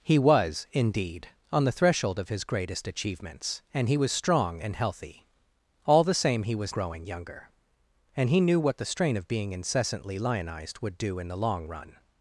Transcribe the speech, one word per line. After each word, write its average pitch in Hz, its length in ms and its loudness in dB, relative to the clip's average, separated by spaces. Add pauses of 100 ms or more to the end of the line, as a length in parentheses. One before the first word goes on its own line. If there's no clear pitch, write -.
He 156 160 4
was, 127 540 4
indeed, 104 560 -2 (240)
on 147 140 2
the 127 60 2
threshold 120 460 2
of 98 120 -6
his 104 140 -4
greatest 92 440 -4
achievements 90 720 -8 (120)
and 127 140 0
he 139 100 2
was 135 140 2
strong 123 500 2
and 104 140 -4
healthy. - 520 -6 (580)
All 151 180 8
the 175 100 2
same 120 300 2
he 113 120 0
was 104 180 -4
growing 82 340 -4
younger. 87 460 -10 (640)
And 131 140 2
he 175 120 4
knew 175 180 4
what 147 200 0
the 110 60 -4
strain 147 320 0
of 92 120 -6
being 101 240 -2
incessantly 95 680 -4
lionized 85 640 -4
would 98 160 -6
do 95 220 -4
in 87 100 -8
the 90 80 -6
long 98 300 -2
run. 80 300 -14 (240)